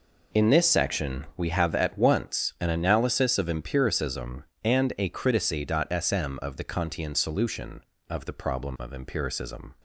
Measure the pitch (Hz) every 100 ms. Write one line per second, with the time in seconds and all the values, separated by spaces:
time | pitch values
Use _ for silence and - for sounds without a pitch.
0 | _ _ _ 110 107 147 165 - 71 -
1 | 73 65 73 - 85 90 87 - 85 101
2 | 120 117 - - - _ 87 82 87 110
3 | 123 - 127 - 85 80 - 143 127 -
4 | 73 65 60 64 - _ 113 127 131 -
5 | 92 - 131 113 - 78 69 80 - 87
6 | - 98 73 67 71 67 - 92 82 -
7 | 78 71 - 80 117 - 57 55 _ _
8 | _ 82 - 73 73 65 67 65 60 65
9 | 65 80 69 - 58 58 52 -